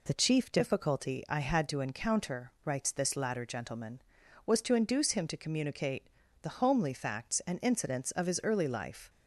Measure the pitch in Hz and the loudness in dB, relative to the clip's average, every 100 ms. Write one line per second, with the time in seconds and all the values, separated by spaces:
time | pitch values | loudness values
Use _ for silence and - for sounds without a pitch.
0 | - - - 262 - - 160 196 156 135 | -2 2 6 6 4 0 2 2 2 0
1 | - 131 - 151 135 165 151 143 131 - | -2 -6 -4 -2 2 2 2 -2 -4 -2
2 | 226 220 - 127 123 _ - 139 - - | 0 0 0 -8 -8 _ -4 -2 -2 0
3 | 135 - 131 123 117 123 113 117 110 127 | -2 0 -2 -4 -6 -6 -6 -8 -8 -12
4 | _ _ - - - 220 - 233 220 262 | _ _ -20 -10 2 2 4 2 4 2
5 | 302 208 165 156 156 156 147 - 143 135 | 0 0 -2 -6 -4 -2 -2 -2 -4 -4
6 | _ _ _ _ 165 - 254 269 151 127 | _ _ _ _ -10 0 4 4 2 -2
7 | 131 107 - - - 180 247 247 - 127 | -4 -6 -4 -4 -2 -2 0 0 0 -4
8 | - - 175 175 - 214 147 117 69 - | -2 -2 0 0 0 0 0 -2 -6 -12
9 | - _ | -20 _